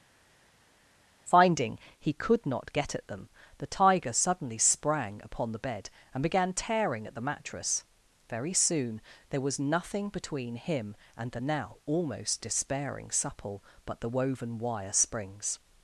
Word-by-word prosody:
Finding 175 Hz, -, +7 dB, 0.2 s
he 155 Hz, -, -1 dB
could 230 Hz, +10 st, +2 dB
not -, -, -4 dB
get -, -, -2 dB
at -, -, -8 dB
them, -, -, -11 dB, 0.3 s
the -, -, -9 dB
tiger 185 Hz, -10 st, +5 dB
suddenly 145 Hz, -4 st, +2 dB
sprang 125 Hz, -3 st, +4 dB
upon 110 Hz, +1 st, -5 dB
the 110 Hz, -, -7 dB
bed -, -, -7 dB, 0.3 s
and 130 Hz, -, -3 dB
began 180 Hz, +2 st, +2 dB
tearing 195 Hz, -, -1 dB
at -, -, -14 dB
the 115 Hz, +4 st, -7 dB
mattress. 145 Hz, -, -2 dB, 0.5 s
Very 140 Hz, +10 st, -5 dB
soon 130 Hz, -12 st, +3 dB, 0.3 s
there 140 Hz, -, -1 dB
was 140 Hz, 0 st, -1 dB
nothing 170 Hz, +8 st, -1 dB
between 145 Hz, -, -6 dB
him 120 Hz, -5 st, -4 dB, 0.2 s
and 115 Hz, +2 st, -7 dB
the 120 Hz, -, -7 dB
now 145 Hz, +2 st, -3 dB
almost 155 Hz, -2 st, -1 dB
despairing 135 Hz, -2 st, -2 dB
supple 100 Hz, -1 st, -2 dB, 0.2 s
but -, -, -8 dB
the 115 Hz, -, -4 dB
woven 125 Hz, -2 st, -2 dB
wire 110 Hz, -4 st, -5 dB
springs. 105 Hz, -2 st, +2 dB
135 Hz, 145 wpm, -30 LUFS, 115-170 Hz, 0.5 s, Finding